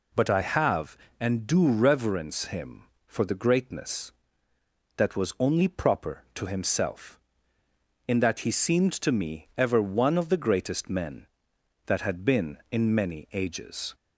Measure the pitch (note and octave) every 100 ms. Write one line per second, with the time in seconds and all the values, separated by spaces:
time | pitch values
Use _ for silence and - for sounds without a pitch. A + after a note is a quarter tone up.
0 | _ - G#2+ G2 F#2 D#3 D3+ F2 D2+ -
1 | - _ A#2 A#2 G#2+ E3+ D#3+ A2 B2+ C#3+
2 | A2+ F#2+ D2+ - - F#2 C2+ G#1 - _
3 | _ - F#2+ F#2+ A#2+ B2+ B2+ D#2+ - -
4 | - _ _ _ _ _ _ _ _ -
5 | G#2 - F#2+ - B2+ E3 F#3 - C#3+ G2
6 | D#2+ D2 _ - F#2 F#2+ E2+ - E2+ -
7 | - - _ _ _ _ _ _ _ _
8 | - A#2+ A2+ A2 A#2 - - E3+ F#3+ -
9 | - A2+ D#2+ D#2+ _ - B2+ A#2+ G2+ G2
10 | C3 E3+ E3 F3+ A2+ F#2 - F#2 - F#2
11 | D#2+ B1 - _ _ _ _ _ - G2
12 | G#2 F2+ G2+ B2+ D#2+ C#2+ _ A#2 A2+ A2
13 | F#2+ D#2 - G2 F#2 - A1 - - -
14 | _